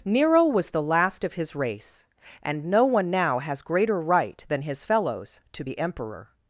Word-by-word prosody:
Nero 310 +11 +5
was 210 - +1
the 160 - -1
last 170 +5 +2
of 185 - -4
his 165 -3 -4
race, 120 -8 -5 0.3
and 150 +1 -5
no 210 +8 +5
one 210 -9 +2
now 180 -9 +2
has 140 +1 -6
greater 185 +3 0
right 175 +1 +1
than 145 -2 -2
his 140 -2 -3
fellows 220 +4 -1
to 150 - -5
be 130 -2 -9
emperor. 155 -10 -7
170 Hz, 185 wpm, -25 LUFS, 145-200 Hz, 0.3 s, Nero